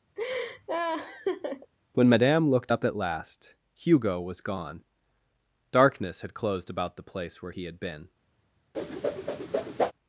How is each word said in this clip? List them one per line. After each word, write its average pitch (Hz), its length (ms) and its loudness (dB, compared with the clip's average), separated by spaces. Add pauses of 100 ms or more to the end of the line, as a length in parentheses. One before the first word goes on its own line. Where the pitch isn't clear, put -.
(2000)
When 123 140 8
Madame 139 400 6
looked 123 240 2
up 117 140 2
at 110 120 0
last, 85 560 -6 (220)
Hugo 110 440 4
was 90 220 -8
gone. 87 400 -8 (920)
Darkness 127 480 4
had 95 120 -10
closed 95 360 -2
about 90 260 -4
the - 80 -14
place 87 400 -10
where 90 80 -10
he 90 140 -10
had 85 160 -10
been. 80 300 -10 (2000)